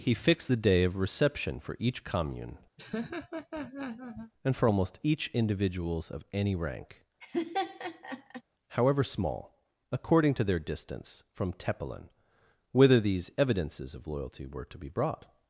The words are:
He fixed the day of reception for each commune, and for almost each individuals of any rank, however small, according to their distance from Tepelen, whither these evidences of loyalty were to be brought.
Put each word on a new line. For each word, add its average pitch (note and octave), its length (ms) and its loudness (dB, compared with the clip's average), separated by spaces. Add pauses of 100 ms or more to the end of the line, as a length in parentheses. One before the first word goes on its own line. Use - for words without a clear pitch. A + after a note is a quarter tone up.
He A#2+ 140 2
fixed - 360 2
the B2+ 100 4
day G2 260 8
of F2+ 140 2
reception F#2+ 600 0
for - 200 -8
each B2 260 -2
commune, B1 540 -4 (1900)
and C3 120 0
for B2 120 2
almost G2 380 2
each D3+ 300 0
individuals F#2 760 0
of - 220 -10
any G2+ 240 0
rank, C#2 480 -6 (1700)
however C3+ 340 2
small, C#2 540 -4 (340)
according D3+ 440 4
to A2 100 0
their F#2 140 2
distance - 640 -8 (100)
from F#2 220 -4
Tepelen, D2 560 -8 (600)
whither B2+ 280 8
these F#2+ 380 0
evidences E2+ 560 0
of B1+ 120 -14
loyalty C#2 380 -8
were C2+ 220 -10
to - 100 -18
be C#2 140 -12
brought. - 440 -4 (140)